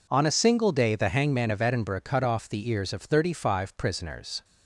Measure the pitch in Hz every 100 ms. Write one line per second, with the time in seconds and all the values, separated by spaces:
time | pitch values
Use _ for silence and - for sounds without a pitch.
0 | _ 131 151 - 233 233 220 135 117 107
1 | 101 120 147 127 113 104 117 123 104 92
2 | - 131 123 113 - 107 110 110 95 101
3 | - 151 175 165 120 95 98 - 107 95
4 | 85 62 - - _ _